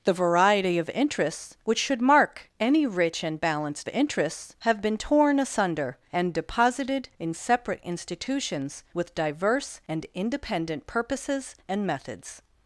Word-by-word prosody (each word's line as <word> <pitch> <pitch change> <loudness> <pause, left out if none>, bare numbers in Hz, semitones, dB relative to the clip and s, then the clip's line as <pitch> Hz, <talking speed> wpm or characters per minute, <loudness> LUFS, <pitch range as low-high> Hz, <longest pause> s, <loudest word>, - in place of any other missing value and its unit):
The 185 -2 +2
variety 180 +1 +5
of 165 - -3
interests 280 +6 -1
which 225 0 +1
should 265 +1 +1
mark 280 +1 +5
any 280 +7 +4
rich 175 -6 0
and 155 -1 -4
balanced 150 -2 -2
interests 280 +6 -1
have 230 -2 +2
been 215 +1 0
torn 290 +3 +4
asunder 170 - -1
and 175 0 0
deposited 250 - 0
in 165 -1 -5
separate 240 +1 0
institutions 175 - -5
with 175 0 -5
diverse 195 - -1
and 155 0 -5
independent 180 - -4
purposes 270 +3 -3
and 195 +2 -2
methods. 145 -7 -7
200 Hz, 135 wpm, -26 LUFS, 170-255 Hz, -, variety